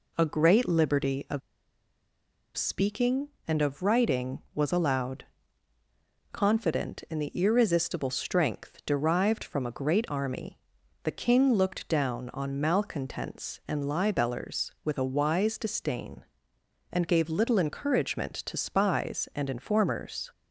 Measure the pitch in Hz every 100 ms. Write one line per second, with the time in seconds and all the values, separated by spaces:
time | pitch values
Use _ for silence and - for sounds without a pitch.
0 | _ - 160 156 160 214 - 165 151 143
1 | 139 135 - 147 _ _ _ _ _ _
2 | _ _ _ _ _ - - - 202 -
3 | 240 262 285 _ - 156 147 139 190 240
4 | 220 127 127 139 _ - 147 180 160 131
5 | 127 135 - _ _ _ _ _ _ _
6 | _ _ _ - 202 220 170 131 - -
7 | - 156 151 - 190 240 214 170 - 156
8 | 131 - - 185 139 - - - - 143
9 | 156 175 202 226 - 147 123 - 143 190
10 | - 139 139 127 - - _ _ _ _
11 | - - - 247 269 214 185 - - 156
12 | 135 120 123 - 139 139 151 185 208 143
13 | 131 - - - - - - 151 143 151
14 | 208 180 123 123 - - - _ - 143
15 | 131 135 147 170 214 - 214 - - 123
16 | - - - _ _ _ _ _ _ 180
17 | 170 165 160 160 233 220 151 - 285 233
18 | 135 - 73 - - - - 190 208 139
19 | - - - - 135 120 - 214 180 113
20 | - - - _ _